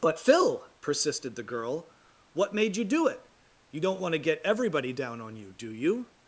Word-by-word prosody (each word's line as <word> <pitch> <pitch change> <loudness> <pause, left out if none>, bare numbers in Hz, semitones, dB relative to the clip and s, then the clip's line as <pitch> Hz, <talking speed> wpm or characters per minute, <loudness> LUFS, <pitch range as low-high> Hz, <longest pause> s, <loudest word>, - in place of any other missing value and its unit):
"But, 160 -1 +3
Phil," 370 - +5
persisted 145 -4 -1
the 120 - -8
girl, 120 +9 -6 0.4
"what 200 +5 0
made 215 -1 +2
you 235 - 0
do 305 +9 +2
it? - - -7 0.5
You 155 - -8
don't 190 0 0
want 175 -2 -2
to 160 - +3
get 155 +1 0
everybody 205 - +1
down 125 -4 -6
on 110 0 -13
you, 100 -3 -17
do 110 +3 -12
you?" 230 - -1
160 Hz, 200 wpm, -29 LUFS, -, 0.5 s, Phil